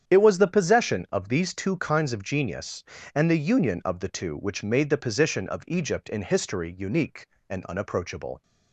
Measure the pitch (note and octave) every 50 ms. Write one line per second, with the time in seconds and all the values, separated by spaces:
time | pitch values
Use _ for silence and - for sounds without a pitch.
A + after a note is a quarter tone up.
0 | _ _ F3+ F#3+ G#3 G#3+ F#3+ F3 G3+ F3+ - G#3+ F3+ D#3+ A3 A#3+ - - B2 F#2
1 | - _ - G2+ F#2+ G2 B2 D#3 F#3 F3+ - - - G3 F#3+ F3+ - - D3+ D#3
2 | D#3+ C3+ A#2 G#2+ G2 - C#3+ D3 C#3+ G2+ C#2 C2 - - - - _ - - -
3 | - - _ C#3 D#3 E3 E3 E3 C#3+ E3+ B3 C4 F3 A2+ F2 - - - F2+ F2
4 | F#2+ - - - G2+ E2+ D2 C#2+ C#2+ G2+ G2 - - G#2 A#2 C3+ D#3 C#3+ D3+ C#3
5 | - B2+ G#2 A#2 D#3 D3+ - A#2 F#2+ - - F2+ - - E3 F3+ - G2 F#2+ E2+
6 | _ - - G#2+ F#2+ - F#3 F#3 - - - F#2 E2 E2+ F2+ F#2 G2 G2 A#2+ E3
7 | C3 - _ - - _ _ _ _ _ G2 F#2+ - - F2 F#2+ G#2 - - G2
8 | F2 - - D#2 C#2 C2 C2 - _ _ _ _ _ _